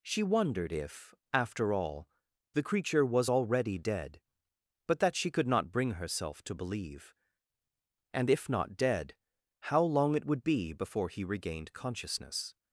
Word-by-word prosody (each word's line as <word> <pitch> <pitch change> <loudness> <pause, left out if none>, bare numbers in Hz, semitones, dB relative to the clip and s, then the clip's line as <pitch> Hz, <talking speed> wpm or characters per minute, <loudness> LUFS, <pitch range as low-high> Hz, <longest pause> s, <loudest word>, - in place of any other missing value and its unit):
She 215 - 0
wondered 170 - +2
if, 75 -3 -7 0.2
after 115 -4 +2
all, 85 -5 -3 0.5
the 150 - +2
creature 160 -5 +3
was 125 0 +3
already 125 -4 +2
dead, 80 - -4 0.7
but 165 -2 +2
that 185 -3 +5
she 175 - +1
could 160 -4 +1
not 120 -8 +2
bring 125 +3 +1
herself 85 -5 -4
to - - -7
believe 90 -6 -8 1.0
and - - 0
if - - +3
not - - -1
dead - - +1 0.6
how 155 +3 +6
long 145 -2 +4
it 150 - 0
would 150 -5 0
be 95 - +1
before - - -3
he 100 - -7
regained 85 -5 -5
consciousness. 125 -4 -4
125 Hz, 150 wpm, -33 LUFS, 90-150 Hz, 1.0 s, how